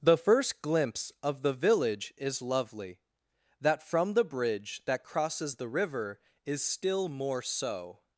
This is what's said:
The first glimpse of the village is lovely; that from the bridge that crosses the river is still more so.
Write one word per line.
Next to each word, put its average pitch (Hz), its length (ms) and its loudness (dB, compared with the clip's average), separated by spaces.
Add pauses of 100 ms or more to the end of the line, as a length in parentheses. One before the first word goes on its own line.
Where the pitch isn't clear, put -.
The 160 140 8
first 240 460 2
glimpse 151 500 -2 (100)
of 143 200 -2
the 139 100 2
village 127 640 2
is 135 260 -4
lovely; 113 600 -4 (580)
that 147 240 2
from 180 300 0
the 226 100 4
bridge 120 600 -2
that 131 180 -2
crosses 156 540 -4
the 127 100 -6
river 123 540 -4 (240)
is 139 180 -4
still 190 460 -2
more 135 320 -4
so. 98 580 -6 (180)